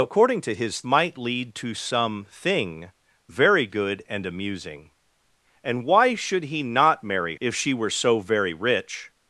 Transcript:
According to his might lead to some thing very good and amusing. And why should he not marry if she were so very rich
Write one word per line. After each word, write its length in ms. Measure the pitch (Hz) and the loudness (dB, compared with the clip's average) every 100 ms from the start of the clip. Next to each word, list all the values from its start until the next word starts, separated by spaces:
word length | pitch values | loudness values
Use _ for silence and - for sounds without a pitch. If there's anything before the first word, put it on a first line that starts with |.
According 400 | - 202 247 226 | 0 4 4 2
to 140 | 120 | -4
his 260 | 101 117 - | -4 -4 -6
might 360 | 123 139 170 135 | 2 2 2 -4
lead 360 | 120 123 123 - | -6 -6 -8 -10
to 180 | 123 | -8
some 500 | 104 - 123 113 104 101 | -8 -2 0 0 -4 -12
thing 600 | - 170 190 95 80 90 _ _ _ _ | -6 -2 -2 -2 -8 -16 _ _ _ _
very 380 | - 165 196 110 | 4 4 4 2
good 360 | 107 98 101 - | -2 -2 -4 -6
and 160 | 104 | -6
amusing. 680 | 92 87 101 95 80 76 78 _ _ _ _ _ _ _ | -6 -6 -6 -8 -10 -14 -18 _ _ _ _ _ _ _
And 220 | - 123 | -6 -4
why 300 | 120 196 254 | 4 4 4
should 300 | 226 - 185 | 0 -2 -4
he 180 | 143 156 | -4 -6
not 420 | 131 120 156 151 | 0 4 4 2
marry 320 | 107 95 85 78 | -2 -2 -2 -2
if 140 | 123 | -4
she 200 | - 147 | -2 -2
were 180 | 127 107 | 0 -2
so 300 | - 127 113 | 0 2 2
very 340 | 92 107 95 | 2 0 0
rich 560 | 80 113 107 - - - _ | -2 0 0 -2 -14 -14 _